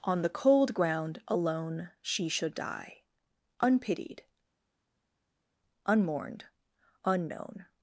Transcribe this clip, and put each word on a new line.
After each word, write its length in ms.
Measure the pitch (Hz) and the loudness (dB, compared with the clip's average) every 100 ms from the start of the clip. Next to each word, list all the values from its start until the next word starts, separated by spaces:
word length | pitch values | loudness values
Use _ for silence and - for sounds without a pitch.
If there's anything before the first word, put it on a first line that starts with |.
On 200 | - 180 | 0 0
the 60 | 170 | 0
cold 440 | - 269 277 269 | 2 6 6 6
ground, 480 | 214 170 160 160 160 - | 2 0 0 -4 -8 -2
alone, 600 | 180 165 160 160 160 175 _ | 0 0 -2 -4 -8 -10 _
she 260 | - - 165 | -6 -4 -2
should 280 | - 160 | -2 -4
die, 480 | - - - - - _ _ _ _ _ _ | -4 -8 -8 -12 -20 _ _ _ _ _ _
unpitied, 640 | 247 254 233 - - - _ _ _ _ _ _ _ _ _ _ _ _ _ _ _ _ - | 2 2 0 -4 -6 -14 _ _ _ _ _ _ _ _ _ _ _ _ _ _ _ _ 2
unmourned, 580 | 220 180 147 - - - _ _ _ _ _ | 2 2 -2 -6 -12 -18 _ _ _ _ _
unknown. 640 | 190 185 165 - - - - _ | 0 0 -2 -8 -10 -14 -20 _